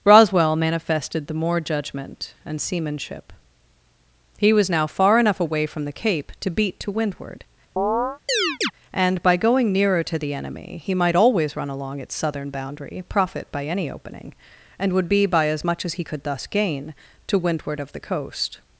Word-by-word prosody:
Roswell 200 -7 +9
manifested 160 -2 -1
the 155 - -6
more 170 +2 0
judgment 145 -3 -6
and 155 -2 -6
seamanship. 150 -5 -5 1.0
He 210 +1 +5
was 210 -3 +5
now 160 -4 +2
far 195 +8 +5
enough 210 -5 +3
away 155 -3 0
from 150 -1 -6
the 145 - -5
cape 170 -2 -2
to - - -2
beat 195 +1 -1
to 205 - -5
windward; 215 -2 -5 1.5
and, 185 -1 +2
by 180 0 +5
going 230 +3 +3
nearer 190 -3 +3
to 160 -1 -3
the 145 -1 -4
enemy, 140 - -9
he 190 - -1
might 175 -1 +2
always 175 - +4
run - - -4
along 135 0 -7
its 130 - -8
southern 140 -2 -4
boundary, 140 +5 -8
profit 190 -3 -1
by 145 -1 -5
any 170 -2 -2
opening, - - -13 0.4
and 190 -1 0
would 185 -2 +1
be 200 0 +4
by 165 -5 +3
as 155 +2 -2
much 170 +1 -1
as 165 - -2
he 175 -1 -5
could 150 -3 -8
thus 140 -4 -5
gain, 160 -8 -1 0.4
to 200 - +3
windward 165 -4 -2
of 145 -1 -8
the - - -10
coast. - - -4
165 Hz, 175 wpm, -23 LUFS, 150-190 Hz, 1.5 s, Roswell